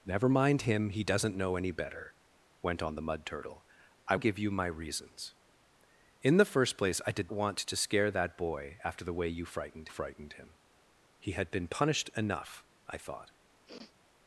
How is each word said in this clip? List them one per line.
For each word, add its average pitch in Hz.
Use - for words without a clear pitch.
"Never 101
mind 131
him, 107
he 104
doesn't 98
know 92
any 90
better," -
went 87
on 78
the 78
mud 80
turtle. -
"I 98
give 101
you 104
my 92
reasons. -
In 139
the 202
first -
place 95
I 117
did 101
want 104
to -
scare 101
that 90
boy 78
after 87
the 87
way 85
you 85
frightened 78
frightened 71
him. -
He 98
had 95
been 87
punished -
enough, 104
I 76
thought. -